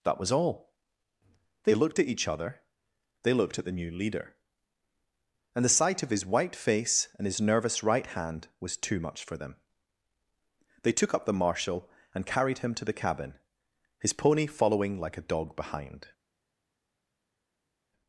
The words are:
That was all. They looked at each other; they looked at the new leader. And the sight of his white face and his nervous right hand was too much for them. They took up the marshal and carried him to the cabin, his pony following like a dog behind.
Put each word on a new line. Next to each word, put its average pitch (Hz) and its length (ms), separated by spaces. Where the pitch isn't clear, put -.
That - 160
was 92 120
all. 147 400
They 110 120
looked 151 240
at 156 80
each 120 200
other; 82 340
they 123 120
looked 107 260
at - 60
the 90 140
new 85 120
leader. 95 440
And 123 100
the 123 140
sight 185 240
of 139 80
his 101 160
white 127 300
face - 640
and 101 100
his 95 140
nervous 110 420
right 110 240
hand 82 400
was 90 180
too - 220
much 82 240
for - 140
them. 69 200
They 110 120
took - 200
up - 140
the 98 140
marshal 87 460
and 95 100
carried 131 340
him 120 160
to 113 100
the 104 140
cabin, 73 360
his - 140
pony 151 340
following 101 500
like 80 200
a - 100
dog 80 280
behind. 76 520